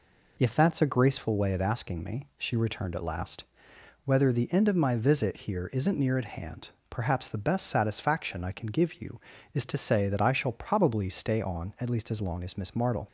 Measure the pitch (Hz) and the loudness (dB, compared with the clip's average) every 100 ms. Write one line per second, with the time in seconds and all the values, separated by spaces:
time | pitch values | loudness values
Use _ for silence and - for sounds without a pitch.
0 | _ _ _ _ 120 - 165 - 143 123 | _ _ _ _ 0 4 2 4 2 4
1 | 135 - - 104 98 92 95 117 - - | 4 4 0 0 0 2 0 0 -4 -6
2 | 95 135 - _ - 117 113 - 92 85 | -6 -8 -8 _ -4 0 0 -2 -6 -4
3 | 82 80 - - - _ - - - _ | -4 -4 -6 -8 -14 _ -20 -20 -20 _
4 | - 135 135 120 120 180 214 185 139 120 | 0 4 4 2 2 2 4 2 2 2
5 | 123 151 101 - - 90 87 131 156 175 | 2 2 2 -2 -6 -4 -2 0 0 0
6 | 131 131 113 - 82 90 - _ _ - | 0 0 -4 -10 -10 -12 -16 _ _ -6
7 | 117 131 - 107 104 185 - 123 107 - | -2 -2 -2 -2 0 0 2 2 2 0
8 | - 156 - 92 90 - 110 107 170 - | 0 0 -4 -6 -6 -6 -4 0 0 -2
9 | - - - - - 143 - - - 110 | -14 -14 -18 -20 -6 -4 -2 0 2 4
10 | 101 101 110 135 135 - - 208 165 110 | 2 4 2 2 -2 -6 -2 2 4 2
11 | 95 - - 110 98 85 90 - 120 120 | -2 -2 0 0 -2 -4 -6 -6 -2 -2
12 | - 107 95 87 90 - 92 117 120 107 | -2 -4 -2 -4 -6 -6 -4 0 0 -2
13 | - | -4